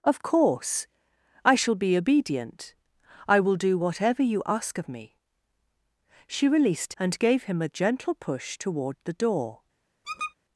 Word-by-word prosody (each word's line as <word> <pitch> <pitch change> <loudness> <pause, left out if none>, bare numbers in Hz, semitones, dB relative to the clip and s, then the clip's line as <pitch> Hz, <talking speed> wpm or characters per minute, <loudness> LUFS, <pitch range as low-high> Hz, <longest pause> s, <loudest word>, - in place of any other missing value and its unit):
Of 290 - +1
course, 440 +7 +2 0.6
I 260 - +9
shall 235 -3 +3
be 190 -2 +1
obedient. 180 - 0 0.5
I 205 0 +7
will 195 0 +3
do 190 0 +1
whatever 195 - 0
you 220 -6 0
ask 210 -3 -2
of 170 - -9
me." 115 -4 -14 1.1
She 280 - +1
released 275 - +2
and 185 -2 -2
gave 245 +3 +3
him 175 -5 -3
a 160 - -2
gentle 245 - -1
push 135 - -7
toward 140 -8 -5
the 170 - -5
door. 225 +6 -3
195 Hz, 140 wpm, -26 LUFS, 170-255 Hz, 1.1 s, I